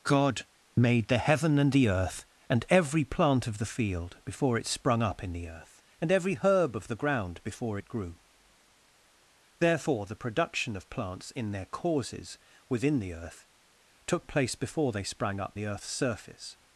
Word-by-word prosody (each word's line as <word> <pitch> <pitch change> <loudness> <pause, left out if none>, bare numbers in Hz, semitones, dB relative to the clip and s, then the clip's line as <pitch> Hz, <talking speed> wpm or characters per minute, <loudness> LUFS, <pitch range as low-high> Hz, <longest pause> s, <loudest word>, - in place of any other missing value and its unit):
God 140 -5 +3 0.3
made 120 -2 +5
the 125 - +5
heaven 155 +2 +4
and 140 -1 +5
the 135 -2 +6
earth, 95 -2 -1 0.2
and 120 -3 +2
every 165 -4 +5
plant 135 -4 +3
of 110 -3 -5
the 115 - -3
field 95 -7 -4
before 130 -5 0
it - - -5
sprung 115 0 +2
up 105 -3 -2
in 95 - -6
the 85 0 -8
earth, 80 -1 -18 0.2
and 170 +1 0
every 190 0 +4
herb 190 -3 +4
of - - -7
the 120 - -5
ground 110 -11 -2
before 110 0 -5
it 100 - -9
grew." 90 -7 -7 1.4
Therefore, 160 -9 +2
the 110 - -10
production 125 - -1
of 90 - -15
plants 90 0 -8
in 115 -7 -6
their 100 -2 -7
causes, 145 - -4 0.3
within 135 +2 +1
the 90 -3 -7
earth, 85 -1 -14 0.6
took 175 -1 -1
place 135 - 0
before 145 -7 -1
they 100 -1 -4
sprang 100 0 -3
up 95 +2 -7
the 105 +1 -6
earth's 100 0 -7
surface. - - -4
120 Hz, 175 wpm, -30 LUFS, 100-145 Hz, 1.4 s, the